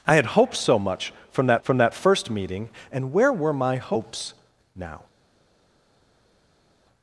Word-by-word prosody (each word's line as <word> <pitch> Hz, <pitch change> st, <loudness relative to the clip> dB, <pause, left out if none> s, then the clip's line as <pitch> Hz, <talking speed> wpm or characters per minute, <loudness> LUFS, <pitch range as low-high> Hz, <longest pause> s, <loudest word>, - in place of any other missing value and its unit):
I 150 Hz, -, +6 dB
had 150 Hz, -, +6 dB
hoped 235 Hz, +3 st, +3 dB
so 225 Hz, -, +3 dB
much 95 Hz, -2 st, -5 dB, 0.2 s
from 135 Hz, -2 st, 0 dB
that 120 Hz, -1 st, +3 dB
from 135 Hz, -2 st, 0 dB
that 115 Hz, -1 st, +4 dB
first 195 Hz, -5 st, +2 dB
meeting 100 Hz, +1 st, -7 dB, 0.2 s
and 130 Hz, 0 st, -6 dB
where 280 Hz, +2 st, +4 dB
were 155 Hz, -, -1 dB
my 130 Hz, -1 st, -1 dB
hopes 110 Hz, -3 st, -6 dB, 0.4 s
now? -, -, -13 dB
130 Hz, 145 wpm, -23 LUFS, 115-160 Hz, 0.4 s, I